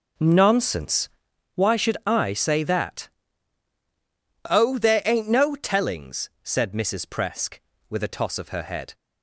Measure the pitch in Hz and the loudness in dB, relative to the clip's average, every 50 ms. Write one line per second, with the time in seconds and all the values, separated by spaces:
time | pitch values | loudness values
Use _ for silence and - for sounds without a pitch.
0 | _ _ _ _ 156 160 170 180 190 202 226 247 240 - - 85 - - - - | _ _ _ _ 4 6 6 8 8 6 6 4 0 -2 -4 -4 -4 -2 -4 -4
1 | - - _ _ _ _ _ _ _ _ _ - 185 208 233 220 - 226 208 - | -4 -6 _ _ _ _ _ _ _ _ _ 0 2 2 2 2 0 -2 -2 -2
2 | _ 202 233 220 135 98 101 - - - 151 156 151 143 180 175 107 82 _ - | _ -2 0 0 0 -2 -2 -2 0 0 0 0 0 0 0 -2 -2 -4 _ -16
3 | - _ _ _ _ _ _ _ _ _ _ _ _ _ _ _ _ _ _ _ | -18 _ _ _ _ _ _ _ _ _ _ _ _ _ _ _ _ _ _ _
4 | _ _ _ _ _ _ _ _ _ - 170 202 226 254 262 233 175 220 220 220 | _ _ _ _ _ _ _ _ _ 2 4 4 4 4 2 0 2 2 2 2
5 | - 220 233 226 214 214 226 254 285 302 285 277 - - 202 196 185 113 90 78 | 2 2 0 0 0 2 2 2 2 2 0 -6 -4 -2 0 0 0 -2 -4 -6
6 | 71 65 67 - - - _ _ _ - - 131 120 101 95 110 107 - 104 90 | -10 -12 -10 -10 -12 -12 _ _ _ -4 -2 -2 -2 -2 -2 -4 -4 -4 -4 -8
7 | - _ - - 101 90 - - - - - - _ _ _ _ _ _ 107 104 | -10 _ -6 -4 -4 -4 -4 -8 -10 -10 -10 -16 _ _ _ _ _ _ -4 -4
8 | 104 101 - - 117 95 - - 90 - - 87 80 - 90 80 67 - - _ | -4 -4 -4 -4 -4 -4 -4 -8 -8 -8 -8 -8 -8 -6 -8 -8 -8 -12 -18 _
9 | _ _ _ _ | _ _ _ _